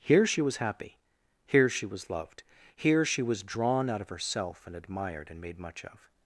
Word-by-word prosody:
Here 215 - +7
she 190 -6 +2
was 140 -4 0
happy, 105 -3 -6 0.5
here 135 -2 +6
she 115 - -3
was 95 -3 -10
loved, - - -8 0.3
here 155 0 +4
she 145 - +1
was 120 -5 -2
drawn 120 +6 0
out 105 -4 -3
of 100 - -12
herself - - -5
and 85 - -14
admired 85 -2 -8
and 80 0 -15
made 85 0 -12
much 85 -2 -12
of. - - -19
105 Hz, 200 wpm, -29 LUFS, 90-130 Hz, 0.5 s, Here